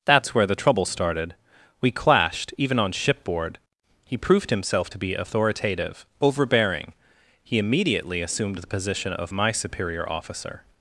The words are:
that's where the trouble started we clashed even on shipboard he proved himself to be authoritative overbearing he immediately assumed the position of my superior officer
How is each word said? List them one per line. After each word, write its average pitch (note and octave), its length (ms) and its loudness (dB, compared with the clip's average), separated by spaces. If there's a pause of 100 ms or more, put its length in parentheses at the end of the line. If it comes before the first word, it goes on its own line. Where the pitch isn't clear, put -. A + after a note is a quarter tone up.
that's C#3+ 280 4
where G#2+ 140 6
the G2 80 2
trouble G2 300 4
started E2+ 500 -4 (440)
we B2+ 120 2
clashed - 640 2
even C3+ 220 2
on G2 120 2
shipboard E2+ 680 -2 (440)
he - 140 -6
proved G3 320 2
himself G2 400 0
to - 80 -14
be F#2+ 160 -4
authoritative G2 920 -2 (160)
overbearing A#2+ 720 2 (500)
he A#2 160 0
immediately G#2 600 0
assumed G2 380 -4
the - 160 -8
position F#2+ 360 -4
of F2 220 -6
my G2+ 200 2
superior E2+ 560 -4
officer - 580 -8 (160)